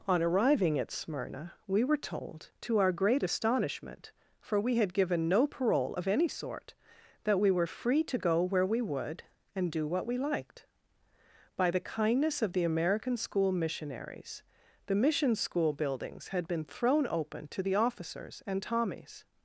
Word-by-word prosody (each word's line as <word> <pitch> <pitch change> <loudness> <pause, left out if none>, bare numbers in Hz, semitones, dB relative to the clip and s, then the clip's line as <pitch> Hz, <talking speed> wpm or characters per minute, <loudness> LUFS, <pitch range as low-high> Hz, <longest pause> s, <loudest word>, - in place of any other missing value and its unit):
On 180 -3 +3
arriving 180 - +4
at - - -3
Smyrna 150 +2 -6
we 200 +4 +3
were 300 +4 +3
told, - - -9
to 225 -3 +1
our 185 -2 +4
great 205 +10 +2
astonishment, 230 +4 -1 0.3
for 205 -1 0
we 240 +2 +1
had 205 -6 +1
given 175 -4 +2
no 200 +10 +5
parole 260 -4 0
of 180 +1 -5
any 305 - +3
sort, - - -8 0.5
that 205 -2 +2
we 200 -2 +5
were 175 -2 +2
free 255 - +1
to 250 -5 -3
go 170 -1 +2
where 185 0 +2
we 225 +5 +1
would 155 - -4 0.3
and 180 -4 -1
do 155 -1 -1
what 180 +3 -1
we 245 +1 -2
liked. 295 +3 -4 0.9
By 180 -2 +3
the 185 0 0
kindness 250 +6 +1
of 195 -5 +1
the 180 - +1
American 185 +9 +1
School 195 -4 +1
Missionaries 160 -6 -5 0.4
the 195 - 0
mission 275 +2 +3
school 165 -7 +1
buildings 140 -3 -4
had 180 -3 -2
been 165 -2 -3
thrown 250 - +2
open 155 -2 -4
to 190 - -4
the 195 0 +1
officers 220 -6 -2
and 195 -1 -2
Tommies. 230 +2 -3
195 Hz, 170 wpm, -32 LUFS, 170-235 Hz, 0.9 s, no